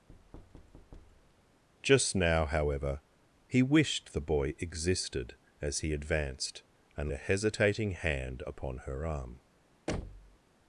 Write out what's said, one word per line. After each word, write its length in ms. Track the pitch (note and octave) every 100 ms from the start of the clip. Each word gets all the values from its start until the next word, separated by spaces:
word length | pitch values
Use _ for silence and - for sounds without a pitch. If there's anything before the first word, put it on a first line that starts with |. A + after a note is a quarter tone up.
| _ - - - - - - - - - - - _ _ _ _ _ _
Just 340 | B2+ C3+ - G2
now, 300 | E2+ D#2+ D2+
however, 560 | D2+ D2 C#2+ C#2 C#2+ _ _ _ _ _
he 140 | B2+
wished 520 | C3 D3+ C#3+ - -
the 80 | -
boy 320 | C#2+ D2+ C#2 -
existed 760 | F2 D#2 E2 F#2 - C#2 A#1+ - _ _
as 180 | D2+ -
he 140 | D#2+
advanced 680 | D2 D2 D#2 C#2+ C2 - - _ _ _ -
and 160 | D2
a 60 | C#2
hesitating 760 | - G2 G#2+ - G#2 G2+ G#2
hand 500 | F2 E2 C2+ C2 C2
upon 360 | - - C#2 C2
her 260 | - C2+ D#2+
arm. 340 | D2 B1+ A#1+ _ _ _ _ - - - - - - _ _